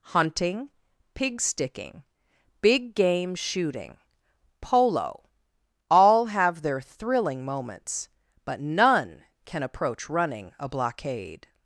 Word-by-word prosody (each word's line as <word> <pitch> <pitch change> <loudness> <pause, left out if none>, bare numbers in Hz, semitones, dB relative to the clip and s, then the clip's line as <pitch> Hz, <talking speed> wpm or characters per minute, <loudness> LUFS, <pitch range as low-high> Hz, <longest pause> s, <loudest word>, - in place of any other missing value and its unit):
Hunting, 175 - -1 0.4
pig 265 -3 -3
sticking, - - -3 0.6
big 240 +2 +4
game 180 -2 +1
shooting, 175 -3 -5 0.6
polo 250 -2 +1 0.7
all 205 +6 +8
have 180 -7 0
their 140 -4 -2
thrilling 215 - -3
moments, 135 -2 -7 0.3
but - - -7
none 210 - +3 0.2
can - - -6
approach - - -5
'running 145 - -3
a 140 - -7
blockade. 130 -1 -6
180 Hz, 100 wpm, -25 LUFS, 145-225 Hz, 0.7 s, all